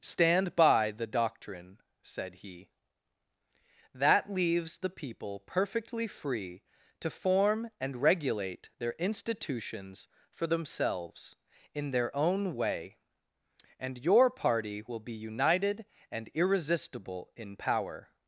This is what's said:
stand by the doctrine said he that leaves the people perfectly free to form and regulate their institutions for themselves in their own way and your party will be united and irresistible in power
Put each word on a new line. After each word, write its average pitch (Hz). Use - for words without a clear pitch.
stand 175
by 123
the 110
doctrine 104
said 92
he 92
that 147
leaves 170
the 185
people 107
perfectly 226
free 104
to 165
form 208
and 135
regulate 127
their 120
institutions 120
for -
themselves 120
in 147
their 123
own 180
way 98
and 127
your 220
party 110
will 117
be 113
united 156
and 113
irresistible 151
in 101
power 98